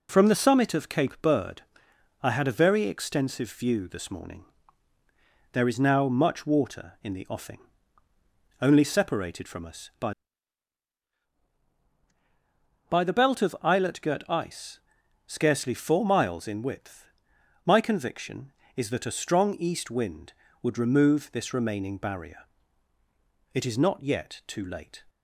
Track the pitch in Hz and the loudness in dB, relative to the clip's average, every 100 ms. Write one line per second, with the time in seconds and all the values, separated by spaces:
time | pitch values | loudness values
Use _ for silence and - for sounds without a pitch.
0 | - 190 208 208 269 262 226 160 - - | 4 6 6 6 4 4 2 -2 -4 -2
1 | 131 - 160 135 90 - _ _ _ _ | -2 0 0 2 -2 -14 _ _ _ _
2 | _ _ 131 117 139 107 170 214 208 - | _ _ -2 0 -2 4 4 4 0 -4
3 | - 151 135 - 113 - 123 113 92 85 | -4 -2 -2 -4 -8 -4 -2 -2 -4 -12
4 | - 90 85 85 87 _ _ _ _ _ | -10 -10 -12 -16 -20 _ _ _ _ _
5 | _ _ _ _ _ 127 123 117 139 139 | _ _ _ _ _ 0 0 2 2 4
6 | 139 123 165 - 151 147 123 - - _ | 2 2 0 0 0 0 0 -8 -18 _
7 | 110 95 - 110 - - _ _ _ _ | -10 -10 -10 -12 -12 -18 _ _ _ _
8 | _ _ _ _ _ _ 131 147 143 - | _ _ _ _ _ _ 4 4 4 0
9 | 190 110 90 - 92 87 82 - - _ | 0 -2 -4 -8 -12 -12 -14 -16 -20 _
10 | 113 101 _ _ _ _ _ _ _ _ | -6 -6 _ _ _ _ _ _ _ _
11 | _ _ _ _ _ _ _ _ _ _ | _ _ _ _ _ _ _ _ _ _
12 | _ _ _ _ _ _ _ _ _ 175 | _ _ _ _ _ _ _ _ _ 0
13 | 180 185 262 254 190 - 156 190 185 - | 2 4 4 4 -2 0 2 2 0 -2
14 | 151 139 - 170 - - - - _ _ | -4 -4 -2 -4 -4 -16 -18 -20 _ _
15 | _ _ _ - 151 139 131 113 - 165 | _ _ _ 0 2 2 -2 -6 0 0
16 | 214 190 107 87 - 104 131 107 - - | 4 2 2 -4 -8 -6 -6 -8 -16 -20
17 | _ _ _ _ _ _ - 214 233 202 | _ _ _ _ _ _ 4 4 4 -2
18 | 123 - - 101 135 _ _ - 107 120 | -4 -10 -14 -14 -16 _ _ -8 -4 -4
19 | 120 - - 175 202 - 170 170 - 120 | -4 -8 2 2 2 0 -4 -4 -6 -4
20 | 107 78 73 _ _ _ 120 117 120 143 | -4 -6 -18 _ _ _ -6 -2 2 6
21 | 147 147 - 117 - 131 113 101 98 98 | 6 4 -2 -8 -4 -4 -2 -4 -6 -6
22 | 104 95 78 - - _ _ _ _ _ | -6 -8 -12 -20 -20 _ _ _ _ _
23 | _ _ _ _ _ 131 127 110 175 - | _ _ _ _ _ -6 -4 0 0 0
24 | 135 107 73 - - - 92 87 71 - | -4 -4 -6 -18 -14 -10 -10 -10 -14 -20
25 | _ _ | _ _